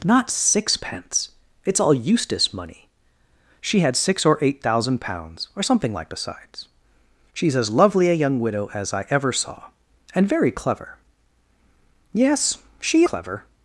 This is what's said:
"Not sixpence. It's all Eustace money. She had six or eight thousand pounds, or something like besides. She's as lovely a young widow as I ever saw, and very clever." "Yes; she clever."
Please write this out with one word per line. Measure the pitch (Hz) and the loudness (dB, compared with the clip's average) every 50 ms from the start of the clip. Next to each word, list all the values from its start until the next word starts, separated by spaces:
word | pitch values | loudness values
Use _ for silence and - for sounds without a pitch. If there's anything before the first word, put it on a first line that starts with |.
| - | 4
"Not | 175 233 262 240 - | 4 2 2 2 0
sixpence. | - - - - - 202 220 - - - - - - 92 - _ - - - - _ _ _ _ _ _ _ | -4 -2 0 2 2 0 0 -2 -4 -4 -4 -10 -12 -12 -12 _ -6 -6 -6 -6 _ _ _ _ _ _ _
It's | - 190 - | -4 0 2
all | 208 143 151 | 4 4 4
Eustace | 127 113 143 226 233 - - 110 95 - - - | 2 4 2 0 0 0 -4 -2 -2 -2 -4 -4
money. | 95 87 80 82 - _ _ _ _ _ _ _ _ _ _ _ _ _ _ _ _ | -12 -12 -14 -16 -20 _ _ _ _ _ _ _ _ _ _ _ _ _ _ _ _
She | - - - 202 | -6 0 2 2
had | 170 135 123 | 2 2 0
six | - - - 190 - - | 0 0 0 0 2 4
or | 156 156 - | 2 4 4
eight | 143 135 139 _ - | 2 0 0 _ -2
thousand | 117 113 117 113 127 131 117 | 0 0 2 2 0 -2 -2
pounds, | - - 95 87 82 80 82 - - - _ | -4 -8 -8 -10 -10 -14 -14 -14 -16 -12 _
or | 202 | -6
something | 196 - 262 226 - 120 104 | 0 0 0 0 0 -2 -4
like | 87 80 _ | -6 -8 _
besides. | - - - - - - - _ - - - _ _ _ _ _ _ _ _ _ _ _ _ _ | -10 -10 -8 -10 -10 -12 -18 _ -20 -20 -20 _ _ _ _ _ _ _ _ _ _ _ _ _
She's | _ - - 160 131 | _ -2 0 2 2
as | 131 117 104 | 2 0 2
lovely | 107 135 196 208 185 190 180 175 | 4 4 4 6 6 2 2 2
a | 170 | 2
young | 160 147 139 139 123 | 2 2 0 0 0
widow | 113 113 104 104 104 - - | 0 -2 -2 -4 -6 -4 -6
as | 104 98 - | -6 -6 -4
I | - 98 98 - | -6 -6 -4 -2
ever | 139 143 131 131 | -2 0 0 0
saw, | 117 - - - - - - - _ _ _ _ _ _ _ - - | -2 -2 -6 -6 -10 -16 -20 -20 _ _ _ _ _ _ _ -4 0
and | 185 196 196 | 0 2 2
very | 302 330 233 131 | 2 2 2 0
clever." | - - - 135 110 - - - - _ _ _ _ _ _ _ _ _ _ _ _ _ _ _ _ _ _ _ _ _ _ _ | 0 -2 -4 -4 -4 -4 -8 -18 -18 _ _ _ _ _ _ _ _ _ _ _ _ _ _ _ _ _ _ _ _ _ _ _
"Yes; | - 208 254 277 302 - - - - - _ _ _ _ | 0 2 2 2 2 0 0 -4 -4 -6 _ _ _ _
she | - - - 320 | -4 2 4 4
clever." | 339 - - 87 85 90 95 107 - _ _ _ | 4 4 0 -6 -6 -8 -8 -10 -10 _ _ _